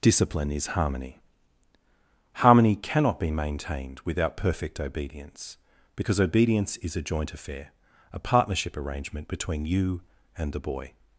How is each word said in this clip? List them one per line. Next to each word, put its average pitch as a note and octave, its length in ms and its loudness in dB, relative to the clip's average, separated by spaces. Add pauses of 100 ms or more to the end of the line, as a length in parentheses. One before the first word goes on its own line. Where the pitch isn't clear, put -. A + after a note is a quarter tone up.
Discipline F2 480 4
is D2 180 -4
harmony. C2+ 540 -2 (1160)
Harmony A#2+ 380 8
cannot C#3 460 0
be E2 100 0
maintained D2 760 -4
without E2 320 -2
perfect F2 420 -4
obedience, C#2+ 800 -10 (360)
because G2 280 0
obedience G#2+ 560 2
is - 180 -6
a E2+ 60 -2
joint D#2 320 -4
affair, D2 400 -14 (400)
a - 40 -8
partnership G#2+ 600 0
arrangement C#2+ 500 -8
between D#2 380 -4
you F#2 360 0 (360)
and D2+ 160 -2
the D2+ 60 -2
boy. C2+ 340 -8 (240)